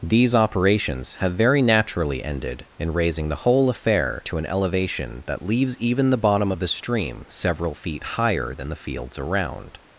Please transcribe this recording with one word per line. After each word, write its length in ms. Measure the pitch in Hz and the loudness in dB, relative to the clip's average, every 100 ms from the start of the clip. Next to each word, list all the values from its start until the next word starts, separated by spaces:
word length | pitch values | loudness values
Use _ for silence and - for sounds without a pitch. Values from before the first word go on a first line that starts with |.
These 300 | 85 113 123 | 4 4 6
operations 800 | 117 110 98 95 104 - 65 64 | 4 4 4 4 4 0 -4 -6
have 180 | - 92 | -2 -2
very 280 | 90 113 143 | 2 4 4
naturally 600 | 120 110 107 - 76 69 | 4 4 2 -2 -2 -2
ended 420 | 76 69 65 64 - - | -4 -6 -6 -8 -14 -6
in 120 | 82 | -2
raising 380 | 82 85 82 78 | 2 0 0 -2
the 160 | 73 | 0
whole 240 | 120 131 131 | 2 4 2
affair 560 | 120 - 101 64 58 - | 0 2 2 0 -4 -4
to 120 | 80 | -4
an 80 | 80 | -2
elevation 800 | 95 92 92 92 - 62 60 - | 0 0 0 -2 -4 -6 -8 -8
that 160 | 69 | -6
leaves 340 | 87 120 131 123 | -2 0 0 -2
even 320 | 117 120 131 | -2 2 2
the 120 | 123 | 4
bottom 280 | 104 101 101 | 2 2 2
of 100 | 90 | 0
the 80 | 95 | -2
stream 580 | - - 117 76 55 58 | -2 -2 -2 -2 -8 -6
several 440 | - 92 82 85 | -2 0 0 -4
feet 280 | 73 87 76 | -4 -6 -6
higher 500 | - - 117 82 60 | -6 -2 0 0 -4
than 160 | 67 69 | -6 -8
the 140 | 76 | -8
fields 340 | - 64 62 - | -6 -6 -6 -6
around. 600 | 69 98 80 - - - - | -2 -2 -2 -6 -14 -20 -20